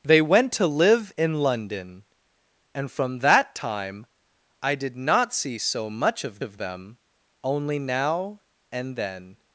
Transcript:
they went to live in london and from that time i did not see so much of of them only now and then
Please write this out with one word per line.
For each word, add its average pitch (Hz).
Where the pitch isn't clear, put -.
they 156
went 208
to 202
live 185
in 160
london 104
and 139
from 127
that 156
time 104
i 139
did 131
not 175
see 123
so 110
much 135
of 107
of 104
them 95
only 147
now 151
and 127
then 95